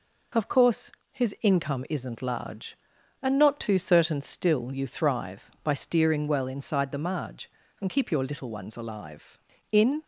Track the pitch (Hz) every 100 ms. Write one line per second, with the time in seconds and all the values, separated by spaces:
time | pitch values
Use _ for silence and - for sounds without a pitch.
0 | _ _ _ 233 - 262 247 - - _
1 | _ - 233 - 208 185 147 131 135 147
2 | 127 117 127 120 - 110 - - _ _
3 | _ _ 262 269 294 285 - 185 - 170
4 | 160 147 - - 180 143 123 135 135 -
5 | 151 123 95 98 - _ - 139 - 170
6 | 160 151 147 143 131 135 - 147 135 139
7 | 170 180 110 117 - _ _ _ 190 -
8 | 240 147 135 143 123 107 147 - 113 107
9 | 82 76 - _ _ _ _ 214 226 302